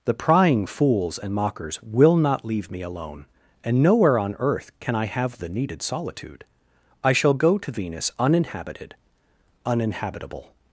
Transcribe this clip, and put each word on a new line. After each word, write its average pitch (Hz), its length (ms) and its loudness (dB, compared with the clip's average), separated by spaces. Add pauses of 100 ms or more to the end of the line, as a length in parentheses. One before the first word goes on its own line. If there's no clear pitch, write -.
The 120 100 2
prying 160 500 4
fools 101 540 0
and 101 180 -6
mockers 107 480 -4
will 127 320 6
not 147 300 0
leave 107 260 -4
me 92 100 -8
alone, 82 440 -10 (400)
and 123 180 4
nowhere 175 340 6
on 101 220 -2
Earth 127 400 -2
can 120 160 -4
I 110 120 -2
have 123 320 -4
the 85 100 -8
needed 90 340 -6
solitude. 113 640 -10 (580)
I 131 100 4
shall 143 200 2
go 160 260 2
to - 120 -8
Venus 87 480 -6
uninhabited, 131 760 -2 (680)
uninhabitable. 107 880 -4 (200)